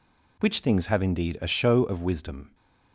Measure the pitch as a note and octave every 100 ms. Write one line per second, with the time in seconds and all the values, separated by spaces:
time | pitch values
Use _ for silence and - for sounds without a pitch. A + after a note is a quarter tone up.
0 | _ _ _ _ G#2+ - - G2 E2+ G#2
1 | F#2+ F2 E2+ - F2 - B2 A#2+ - F2+
2 | F2 E2+ D#2+ C#2 C#2 _ _ _ _